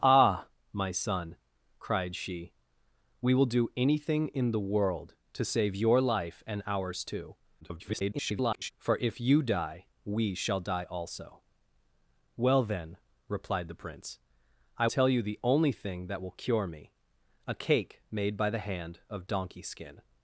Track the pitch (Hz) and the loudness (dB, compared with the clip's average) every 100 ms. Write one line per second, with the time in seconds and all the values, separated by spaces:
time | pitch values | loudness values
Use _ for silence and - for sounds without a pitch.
0 | 135 135 117 92 - _ _ 101 95 90 | 8 8 6 4 -8 _ _ -4 -2 -2
1 | - 95 82 73 _ _ _ _ - 104 | -2 -2 -4 -12 _ _ _ _ -2 0
2 | 90 90 - 90 85 _ _ _ _ _ | 0 -6 -6 -8 -10 _ _ _ _ _
3 | _ _ 123 127 131 120 117 - 131 151 | _ _ 4 6 6 4 2 2 2 2
4 | - 151 156 131 123 110 98 104 98 82 | 2 0 0 0 0 0 2 2 2 0
5 | - _ _ - 113 120 104 98 113 123 | -6 _ _ -4 0 2 0 2 4 6
6 | 131 107 85 - - 104 104 101 92 92 | 4 0 -2 -8 -6 -6 -2 -2 -2 -6
7 | - 101 78 - _ _ - 90 - 104 | -6 -8 -8 -16 _ _ -12 -12 -6 -4
8 | 101 143 - 101 127 107 - _ - 110 | -2 -4 -4 -2 0 -2 -6 _ -2 0
9 | 120 - 120 147 123 95 78 82 - _ | 0 -2 2 4 4 -2 -2 -10 -18 _
10 | 104 107 110 92 - 98 90 90 87 90 | -4 0 0 -2 -2 -2 -2 -4 -4 -8
11 | 85 - - - _ _ _ _ _ _ | -8 -10 -14 -18 _ _ _ _ _ _
12 | _ _ _ - 123 135 110 95 82 85 | _ _ _ 0 4 4 2 -2 -6 -14
13 | _ _ _ 101 - 95 85 85 85 73 | _ _ _ -6 -2 -4 -4 -8 -10 -10
14 | - - _ _ _ _ _ - 117 - | -12 -14 _ _ _ _ _ 0 0 4
15 | 131 127 104 104 123 143 156 - 101 90 | 4 4 0 -2 2 4 4 0 -6 -6
16 | 90 92 92 - - 113 92 78 - _ | -6 -6 -8 -8 -2 0 -2 -8 -16 _
17 | _ _ _ _ - 113 - 139 98 - | _ _ _ _ -10 -8 0 0 0 -14
18 | _ 104 101 104 107 107 101 90 85 87 | _ -2 -2 0 -2 -2 -4 -6 -8 -12
19 | _ 101 92 101 92 92 - - 78 73 | _ -12 -4 -4 -4 -8 -12 -12 -16 -18
20 | _ _ | _ _